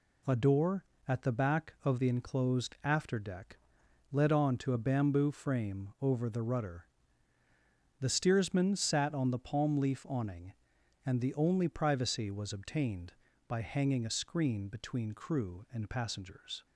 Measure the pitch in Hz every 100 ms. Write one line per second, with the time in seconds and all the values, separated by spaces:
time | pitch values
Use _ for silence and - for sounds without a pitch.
0 | _ _ - 127 139 139 170 190 _ _
1 | - 127 139 113 135 156 - - 143 123
2 | 127 123 - 135 127 127 120 - 143 151
3 | - 117 101 90 104 - _ _ _ _
4 | _ 139 151 151 139 123 - 123 113 135
5 | 143 143 147 - - 131 104 98 98 -
6 | 135 123 120 113 113 123 104 85 - _
7 | _ _ _ _ _ _ _ _ _ _
8 | 131 - 180 196 180 185 185 202 - 151
9 | 143 143 127 123 - 143 151 147 139 131
10 | - 131 110 87 92 - _ _ _ _
11 | 135 123 131 147 160 185 175 - 151 135
12 | 123 - 104 101 101 101 - 156 131 95
13 | 87 - _ _ _ 117 101 143 139 131
14 | 113 - - 170 151 107 98 110 - 123
15 | 110 107 - 156 95 87 107 120 101 131
16 | 113 - 95 - - - _